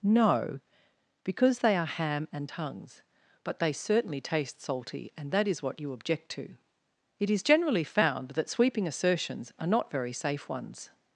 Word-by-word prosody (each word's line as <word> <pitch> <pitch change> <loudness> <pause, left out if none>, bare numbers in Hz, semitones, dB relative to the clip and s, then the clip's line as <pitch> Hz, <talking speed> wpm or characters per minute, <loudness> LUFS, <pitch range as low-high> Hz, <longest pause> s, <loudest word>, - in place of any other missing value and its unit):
"No, 220 +2 +4 0.6
because 250 +6 +3
they 225 -4 +5
are 170 -2 +1
ham 155 -2 -2
and 145 -1 -7
tongues. - - -9 0.4
But - - -5
they 165 -2 +2
certainly 155 - 0
taste 150 -5 -3
salty, 130 -3 -6
and 145 -2 -9
that 205 +2 +3
is 175 -8 -1
what 135 +3 -4
you 145 -3 -6
object 160 +6 -3
to. - - -9 0.6
It 205 0 0
is 210 -2 +2
generally 295 - +5
found 150 -7 +2
that 160 +2 -2
sweeping 235 -5 +2
assertions 165 -6 -1
are - - -6
not 220 +7 +2
very 125 -4 -3
safe 145 +3 -4
ones. - - -8
160 Hz, 165 wpm, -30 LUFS, 145-210 Hz, 0.6 s, they